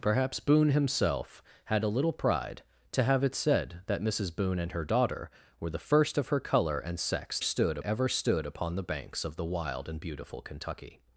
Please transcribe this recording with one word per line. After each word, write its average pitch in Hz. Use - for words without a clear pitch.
Perhaps 127
Boone 151
himself 110
had 107
a 104
little 151
pride 67
to 127
have 131
it 135
said, 90
that 98
Missus 104
Boone 92
and 85
her 85
daughter 110
were 85
the 80
first -
of 147
her 139
color 82
and 82
sex -
stood 82
ever 110
stood 82
upon 85
the 92
banks 71
of 78
the 87
wild 76
and 78
beautiful 73
Kentucky. -